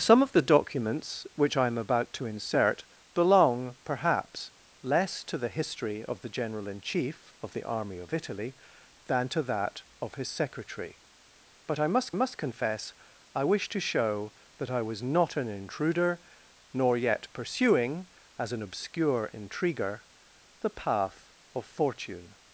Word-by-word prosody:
Some 230 +4 +10
of 275 - -2
the - - +7
documents 145 -4 +2
which 145 -1 +3
I 130 -2 +5
am 120 -1 -2
about 120 +2 +1
to 135 - -5
insert 105 -2 +2 0.3
belong, 125 -9 +6
perhaps, - - 0 0.3
less 160 +8 +1
to - - -3
the 120 -5 -3
history 150 -9 -3
of - - -6
the 120 - -8
General 110 -2 -4
in 100 0 -8
Chief - - -3
of - - -9
the - - -4
army 105 -5 -4
of 90 - -12
Italy 125 -6 -4 0.5
than 125 0 +1
to 155 +5 0
that 105 -6 -2 0.2
of - - -6
his - - -5
secretary; - - -5 0.7
but 155 -2 -1
I 150 0 +3
must 250 +8 +2
must 255 0 0
confess 115 -6 -3 0.4
I - - +1
wish 200 +6 +3
to 205 - -2
show 105 - 0 0.2
that 140 -4 -5
I 125 -1 +1
was 110 -1 -4
not 160 +6 +3
an 130 -6 -1
intruder, 165 - 0 0.5
nor 130 -2 +4
yet 120 0 +1
pursuing, 180 - +2 0.3
as 120 -2 -3
an 120 -3 -4
obscure 120 - -1
intriguer, 105 - -3 0.6
the - - +1
path 95 -1 -2 0.3
of - - -5
fortune. 85 -1 -3
125 Hz, 155 wpm, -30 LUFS, 110-160 Hz, 0.7 s, Some